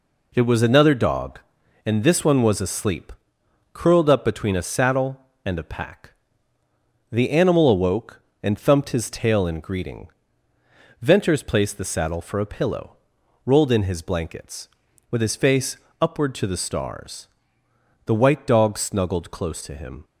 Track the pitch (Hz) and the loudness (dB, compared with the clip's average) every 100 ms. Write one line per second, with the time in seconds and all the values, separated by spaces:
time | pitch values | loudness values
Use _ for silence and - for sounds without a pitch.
0 | _ _ _ - 120 117 113 135 156 131 | _ _ _ 0 2 2 6 6 6 4
1 | 95 65 65 - _ _ _ _ - 107 | 0 -2 -8 -14 _ _ _ _ -4 0
2 | 120 175 165 139 113 101 95 - 110 82 | 2 2 2 2 2 0 -4 -4 -4 -6
3 | - - _ _ _ _ _ - 170 175 | -10 -20 _ _ _ _ _ -2 2 4
4 | 151 131 117 - 107 92 - - 127 131 | 4 2 2 -2 -2 -2 -4 -2 0 0
5 | 135 135 _ _ 101 85 76 - 123 - | -4 -8 _ _ -6 -6 -8 -12 -12 -14
6 | - _ _ _ _ _ _ _ _ _ | -20 _ _ _ _ _ _ _ _ _
7 | _ 110 123 151 185 175 147 95 92 104 | _ -2 0 2 4 4 4 4 2 -2
8 | - - _ _ 101 104 - 143 - 127 | -6 -20 _ _ -4 -2 2 2 2 -6
9 | - - 113 107 87 80 - 92 78 58 | -6 -4 0 0 0 -4 -6 -8 -8 -12
10 | - _ _ _ _ _ _ _ _ _ | -18 _ _ _ _ _ _ _ _ _
11 | 120 202 190 151 - 110 101 - 95 - | 2 2 4 -2 0 0 0 -4 -8 -4
12 | 80 85 - 101 104 - 131 55 - _ | -4 -6 -6 -6 -6 -4 -4 -4 -12 _
13 | _ _ _ _ - 139 143 117 98 85 | _ _ _ _ 2 2 4 2 0 -6
14 | 82 87 80 - _ - - _ _ _ | -4 -6 -6 -12 _ -20 -20 _ _ _
15 | _ 120 107 - 139 131 131 - _ _ | _ -2 -2 0 2 2 -2 -12 _ _
16 | 160 - 143 - 104 90 - 80 65 - | -4 -2 -4 -4 -6 -4 -6 -6 -8 -10
17 | - - - _ _ _ _ _ _ _ | -16 -20 -20 _ _ _ _ _ _ _
18 | - 110 135 151 - 113 107 104 - 101 | -2 2 4 2 2 4 4 0 -4 -2
19 | 90 90 78 - 87 76 - 71 67 65 | -2 -4 -6 -8 -8 -8 -14 -14 -12 -14
20 | - _ | -18 _